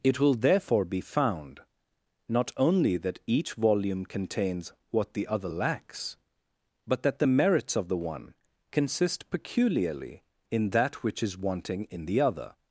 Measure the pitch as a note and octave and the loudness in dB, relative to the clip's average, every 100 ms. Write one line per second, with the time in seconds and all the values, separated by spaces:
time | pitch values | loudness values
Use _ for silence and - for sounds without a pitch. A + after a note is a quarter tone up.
0 | C3 B2+ C#3+ A#2+ B2+ F#3+ - A2 F2+ F#2 | 2 4 2 4 4 2 4 2 2 -2
1 | - - C3 E2+ C#2 B1+ - _ _ _ | -2 0 0 -2 -8 -16 -20 _ _ _
2 | _ _ - A#2 B2 - C#3 F#3+ B2+ F2 | _ _ -2 0 0 2 2 4 2 2
3 | F#2 - - B2 - - A2 G#2 G2 F#2+ | -2 -6 -2 -2 -2 0 2 4 0 -4
4 | F#2+ G#2+ F#2 - F#2+ F2+ E2+ _ _ A2+ | -4 -6 -4 -2 -2 -4 -8 _ _ -2
5 | G2+ G#2 - G#2+ F#2+ E2 B2+ D#3+ - - | 0 -4 -2 -2 -2 -2 -4 -4 -10 -12
6 | - - _ _ _ _ _ _ - B2+ | -12 -14 _ _ _ _ _ _ -4 0
7 | C#3+ C3 C3+ C3 F3+ F3 - A2 F2 F#2 | 0 2 4 4 4 2 0 -4 0 -2
8 | E2+ C#2 A#1 _ _ _ _ - C#3 - | -2 -6 -12 _ _ _ _ -2 0 0
9 | F3+ - - E3+ - - A#3+ D3 E2+ C#2+ | -2 -2 -6 -8 -4 0 2 2 0 -4
10 | B1+ - _ _ _ A2+ G#2+ A2 C3 - | -10 -14 _ _ _ -2 2 2 0 -2
11 | A2+ - G#2+ F#2 G2 F#2 - F#2+ G#2 F2 | -4 -2 -6 -2 -4 -4 -4 -6 -6 -8
12 | D#2+ A2 C#3+ D#2+ G#1+ - _ | -2 2 2 0 -12 -16 _